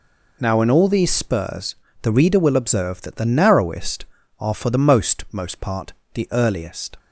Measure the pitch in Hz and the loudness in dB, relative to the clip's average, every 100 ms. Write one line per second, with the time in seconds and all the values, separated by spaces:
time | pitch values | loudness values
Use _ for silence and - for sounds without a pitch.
0 | _ _ _ _ 120 110 113 143 190 196 | _ _ _ _ 0 2 4 4 4 2
1 | 175 - - 113 92 - - - _ - | 0 -2 -2 -4 -4 -8 -12 -14 _ -6
2 | - 110 175 190 156 131 120 104 90 92 | 0 2 4 4 2 0 0 -2 -2 -6
3 | - - 117 127 202 160 87 82 - - | -12 -4 0 2 4 4 2 -4 -8 -8
4 | - _ _ _ 107 107 123 127 147 123 | -14 _ _ _ -6 -4 -2 2 4 4
5 | - - - 101 87 - - 95 - - | 2 -6 -6 -8 -8 -8 -8 -8 -10 -20
6 | _ - 113 120 117 92 82 - - - | _ -10 -4 0 0 -2 -8 -12 -14 -16
7 | _ | _